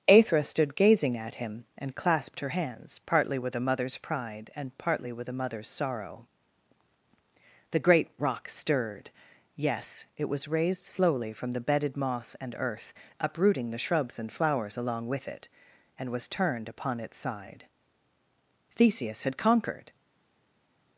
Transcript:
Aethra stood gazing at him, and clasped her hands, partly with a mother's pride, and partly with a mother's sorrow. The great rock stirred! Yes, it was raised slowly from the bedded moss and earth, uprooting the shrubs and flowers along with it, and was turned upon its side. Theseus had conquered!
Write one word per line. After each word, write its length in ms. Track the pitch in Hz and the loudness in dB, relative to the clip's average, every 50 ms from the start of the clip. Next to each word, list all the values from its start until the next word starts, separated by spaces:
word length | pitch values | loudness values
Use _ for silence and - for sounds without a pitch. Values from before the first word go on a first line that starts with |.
| _ | _
Aethra 360 | - 196 220 220 - 170 151 147 | 10 10 10 10 8 2 2 4
stood 320 | - - 160 156 143 - | 4 4 4 2 2 2
gazing 400 | - 190 214 220 196 151 131 120 | 4 6 6 6 6 4 0 0
at 180 | 113 110 113 - | -2 -6 -8 -8
him, 300 | - 123 107 107 117 123 _ _ | -6 -6 -6 -6 -10 -12 _ _
and 180 | - 143 135 - | -8 -8 -8 -8
clasped 440 | - - 180 165 147 - - - - | -2 2 2 2 2 0 -6 -8 -8
her 100 | 143 | -8
hands, 540 | 135 131 180 165 127 113 104 - - - - _ | -4 -4 -4 -4 -4 -8 -12 -10 -10 -10 -10 _
partly 320 | - 170 156 - - 135 | 2 2 2 2 2 -2
with 180 | 131 123 127 - | -2 -2 -2 -2
a 60 | 123 | -2
mother's 360 | 123 131 131 123 127 131 - | 0 0 0 0 0 -4 -4
pride, 520 | - - - 160 135 120 113 107 107 110 - - | -6 -4 -6 -6 -6 -4 -8 -10 -12 -14 -12 -10
and 220 | 151 143 131 _ | -10 -10 -10 _
partly 340 | - - 175 160 - - 123 | -6 -2 -2 -2 -2 -4 -8
with 160 | 117 117 120 | -8 -8 -8
a 60 | 127 127 | -6 -4
mother's 360 | 127 131 123 120 107 107 - | -4 -4 -4 -6 -6 -8 -6
sorrow. 560 | - - 147 135 127 110 98 82 92 107 117 _ _ _ _ _ _ _ _ _ _ _ _ _ _ _ _ _ _ _ _ _ _ _ _ - - _ _ _ | -4 -4 -4 -4 -4 -6 -8 -10 -12 -14 -18 _ _ _ _ _ _ _ _ _ _ _ _ _ _ _ _ _ _ _ _ _ _ _ _ -20 -20 _ _ _
The 80 | - 160 | -2 2
great 300 | 127 180 175 165 - - _ | 6 6 6 6 4 0 _
rock 320 | - 147 139 120 - _ - | -2 -2 -2 -2 -4 _ -2
stirred! 640 | - - - - 147 131 117 110 104 - - - _ - - - - _ _ _ _ | -2 0 2 2 2 0 0 -4 -6 -10 -14 -18 _ -20 -20 -20 -20 _ _ _ _
Yes, 500 | - 143 147 120 98 - - - - - _ _ | -4 -2 -2 -2 -2 -2 -4 -4 -4 -6 _ _
it 120 | - 151 - | -6 -4 -2
was 180 | - 139 - | 0 -2 0
raised 360 | 147 156 160 165 180 185 - - | 0 0 0 0 0 0 -2 -6
slowly 500 | - - - 185 175 147 123 117 110 110 | -8 -2 2 2 2 2 0 -4 -6 -6
from 180 | - - 123 | -6 -6 -4
the 100 | 123 123 | -4 -2
bedded 360 | 120 - 147 147 147 143 127 | 0 2 2 2 2 -2 -2
moss 380 | 139 135 131 127 120 113 - - - | -2 -2 -2 -2 -4 -4 -8 -8 -6
and 160 | 131 123 117 | -8 -10 -6
earth, 360 | - 131 123 107 - - - - - - - _ _ | -4 -4 -4 -4 -6 -12 -18 -20 -20 -20 -20 _ _
uprooting 520 | - 151 - 165 180 208 196 139 120 117 | -4 -4 0 4 4 4 4 4 -2 -4
the 60 | 113 | -4
shrubs 400 | 117 - - 175 160 135 120 - | -4 -2 0 2 0 0 -2 -4
and 140 | - 113 110 | -8 -8 -8
flowers 460 | - - 165 156 147 123 107 104 - | -2 0 0 2 2 0 -2 -2 -4
along 300 | 123 120 123 117 117 117 | -2 -2 -2 -2 -4 -4
with 200 | 117 139 135 - | -4 -4 -4 -6
it, 220 | - - - - - _ _ - - _ _ _ _ _ | -8 -10 -12 -14 -20 _ _ -20 -20 _ _ _ _ _
and 140 | - 135 127 | -10 -6 -4
was 180 | 117 123 - - | -2 -2 -2 -4
turned 400 | - - 190 165 127 117 110 113 | -2 0 0 0 0 -2 -6 -10
upon 320 | - - - 139 120 117 | -12 -6 -4 -4 -4 -4
its 160 | 113 - - | -6 -8 -8
side. 480 | - - 135 110 104 95 - - - - _ _ _ _ _ _ _ _ _ _ _ _ _ _ _ _ _ _ _ _ _ _ | -6 -4 -4 -6 -6 -12 -16 -18 -20 -20 _ _ _ _ _ _ _ _ _ _ _ _ _ _ _ _ _ _ _ _ _ _
Theseus 480 | - 233 226 190 - 123 107 107 - - | 6 6 6 6 0 -6 -6 -6 -4 -4
had 140 | 135 135 | -4 -4
conquered! 540 | - - 220 233 233 - - 76 - - - _ _ _ _ _ _ _ _ _ _ _ _ _ _ _ _ _ _ _ _ _ | 2 4 4 4 4 2 -2 -8 -8 -14 -20 _ _ _ _ _ _ _ _ _ _ _ _ _ _ _ _ _ _ _ _ _